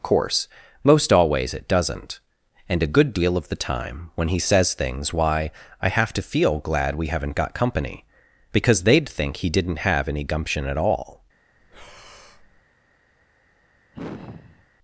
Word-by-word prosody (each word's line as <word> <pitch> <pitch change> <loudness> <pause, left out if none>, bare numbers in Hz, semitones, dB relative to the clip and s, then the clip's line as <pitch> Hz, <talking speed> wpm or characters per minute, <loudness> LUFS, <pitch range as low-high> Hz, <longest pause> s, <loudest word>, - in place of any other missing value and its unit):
'Course, - - +1 0.4
most 150 +2 +6
always 75 -8 +3
it - - -11
doesn't, - - -2 0.5
and 85 - -1
a 80 -3 -1
good 145 -4 +5
deal 90 -1 +1
of 85 - -6
the - - -4
time, 85 +2 -6
when 85 -1 -2
he 90 - -1
says 95 +1 +4
things, 70 -1 -4
why, 80 -1 0 0.3
I - - +1
have - - +1
to - - -3
feel 75 - +1
glad 75 -2 -2
we 80 +1 -4
haven't 70 0 -5
got - - -2
company, 120 0 -3 0.5
because 115 -7 +4
they'd 145 - +5
think 70 - -5
he 90 - -3
didn't 90 -3 -1
have - - +1
any 75 +1 -4
gumption 75 0 -3
at 70 +1 -4
all. 80 - -2
80 Hz, 145 wpm, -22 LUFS, 75-95 Hz, 0.5 s, most